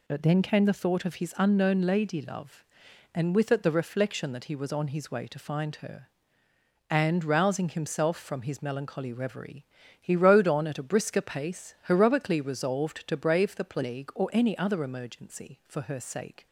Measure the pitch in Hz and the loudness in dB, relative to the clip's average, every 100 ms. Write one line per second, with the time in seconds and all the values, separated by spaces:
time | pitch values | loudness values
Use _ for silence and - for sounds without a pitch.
0 | _ 143 156 185 185 208 202 190 180 180 | _ 0 4 4 4 4 4 2 0 -2
1 | 180 - 170 - 196 196 190 190 180 196 | -4 -6 -6 0 2 4 4 2 2 0
2 | 208 165 120 - 139 - _ _ - - | 0 -6 -8 -12 -14 -20 _ _ -20 -20
3 | _ 170 170 190 214 226 170 156 156 202 | _ -2 2 2 2 2 2 2 -2 -2
4 | 202 - 147 123 - 143 139 147 147 151 | -2 -2 -6 -8 -8 -6 -4 -4 -4 -4
5 | - 123 120 139 - 147 151 147 - - | -6 -8 -8 -12 -6 -4 -6 -8 -14 -14
6 | 131 _ _ _ _ _ _ _ _ 156 | -20 _ _ _ _ _ _ _ _ 0
7 | 156 175 160 151 196 190 175 165 151 - | 2 0 2 2 2 0 -4 -4 -6 0
8 | 156 170 - 135 113 135 143 139 143 - | 0 -2 -8 -8 -8 -8 -6 -6 -8 -8
9 | 131 117 131 - - 139 _ _ - _ | -10 -6 -8 -8 -14 -16 _ _ -20 _
10 | - 175 185 202 180 147 156 147 131 214 | 0 6 8 8 6 2 0 -6 0 0
11 | - 196 - 139 156 185 - _ - 180 | 2 -2 -2 -6 -6 -8 -16 _ 0 6
12 | 226 277 - 160 135 127 135 131 156 - | 6 4 0 -2 0 -4 -2 -2 -4 -6
13 | - 151 160 170 202 - 190 160 127 123 | -8 -2 2 2 0 -2 -6 -4 -4 -6
14 | 139 - 190 214 240 - 190 190 135 127 | -10 -4 0 2 2 0 -2 -2 -4 -6
15 | 123 - - - - 131 _ 151 - 135 | -10 -14 -16 -16 -16 -20 _ -10 -6 -8
16 | - - - - _ | -8 -10 -10 -18 _